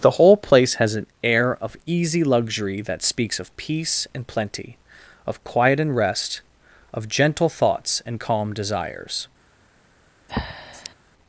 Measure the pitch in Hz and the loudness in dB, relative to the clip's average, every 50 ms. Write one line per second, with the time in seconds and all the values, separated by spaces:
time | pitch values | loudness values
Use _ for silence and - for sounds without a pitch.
0 | - 131 - - 160 185 208 202 - - 143 127 127 - - - 117 107 110 107 | 6 4 6 8 8 8 8 6 6 4 6 6 6 4 2 0 0 0 0 -4
1 | 101 _ _ _ - 117 117 117 123 127 - - - 110 - - _ 156 170 170 | -8 _ _ _ -2 0 2 2 2 0 -2 -4 -8 -10 -10 -12 _ -4 -2 -2
2 | 175 165 160 170 165 139 127 120 117 110 101 107 104 98 95 104 104 - 90 - | 0 0 0 0 2 2 2 2 2 -2 -4 -4 -4 -4 -4 -6 -6 -6 -6 -4
3 | - - - - 117 101 - - 92 - _ - - - 156 160 160 - - - | -4 -4 -2 -2 -4 -4 -4 -8 -10 -12 _ -14 -8 -6 -6 -4 -4 -4 -4 -6
4 | - - - 131 123 - - 117 107 101 - - - 123 120 _ _ _ - - | -6 -8 -10 -12 -12 -6 -4 -4 -4 -4 -8 -12 -12 -14 -18 _ _ _ -20 -20
5 | - - - _ _ - - - _ - - 120 123 131 139 143 156 151 131 120 | -20 -20 -20 _ _ -10 -10 -10 _ -4 0 4 4 4 4 2 0 0 0 2
6 | 104 92 110 - - - - - _ _ _ _ _ _ - - _ _ - 120 | 0 0 0 -4 -6 -8 -10 -12 _ _ _ _ _ _ -20 -20 _ _ -10 -10
7 | 110 107 - - 139 151 147 - 170 156 - - 127 107 - - - - - - | -8 -4 0 2 2 2 2 0 0 -2 2 2 2 2 2 0 -4 -6 -6 -6
8 | - 117 117 107 - - 117 107 107 107 104 107 101 101 104 92 85 76 50 50 | -6 -8 -10 -8 -2 -2 -2 -2 -2 -4 -4 -6 -4 -4 -4 -4 -4 -6 -8 -12
9 | 50 - - - - _ _ _ _ _ _ _ _ _ _ _ _ _ _ _ | -12 -10 -10 -10 -10 _ _ _ _ _ _ _ _ _ _ _ _ _ _ _
10 | _ _ _ _ _ _ - - - - - - - - - - - - _ _ | _ _ _ _ _ _ -6 -6 -6 -6 -14 -16 -18 -20 -20 -18 -18 -20 _ _
11 | _ _ _ _ _ | _ _ _ _ _